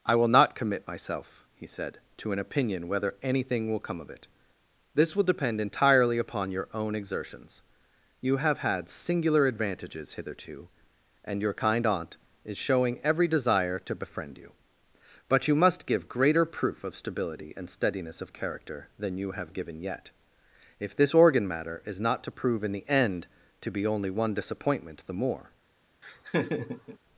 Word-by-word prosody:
"I 115 - +5
will 120 0 +5
not 120 +3 +8
commit 110 -5 -3
myself," - - -8
he - - -15
said, - - -8 0.2
"to 110 - -5
an 100 - -1
opinion 100 - -2
whether 100 +1 -1
anything 130 -4 0
will 110 -1 -1
come 85 - -7
of 75 - -16
it; - - -15 0.7
this 160 +3 +4
will 200 - +4
depend 135 - +1
entirely 120 +2 +5
upon 100 -5 -2
your 95 +1 -4
own 110 -1 -3
exertions; 100 -2 -7 0.6
you 130 +1 +1
have 150 +1 +2
had 90 -2 -1
singular 160 - +2
advantages 110 -7 -3
hitherto, - - -11 0.5
and 100 -1 -4
your 105 0 0
kind 110 +3 +1
aunt 95 -7 -1 0.3
is 105 -2 -8
showing 125 -2 +2
every 160 +4 +3
desire 110 - +2
to - - -6
befriend 70 -2 -9
you, - - -20 0.8
but 135 +1 +4
you 150 - +5
must 180 +3 +4
give - - -1
greater 150 +7 +5
proof 165 - -3
of - - -7
stability - - -6
and - - -10
steadiness 85 -4 -3
of - - -10
character - - -8
than 95 -2 -4
you 95 -1 -4
have - - -8
given 80 -1 -7
yet 95 +2 -8 0.7
if 100 -1 -7
this 145 +1 +4
organ 165 -10 +8
matter 85 -1 -6
is 105 -1 -7
not 115 +1 +1
to - - -7
prove 115 -4 -1
in 105 - -1
the 100 +6 -7
end 120 -12 +3 0.3
to - - -4
be 100 0 -3
only 105 -2 0
one 110 +3 -1
disappointment 100 - -3
the - - -9
more. - - -3
110 Hz, 170 wpm, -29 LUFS, 100-135 Hz, 0.8 s, not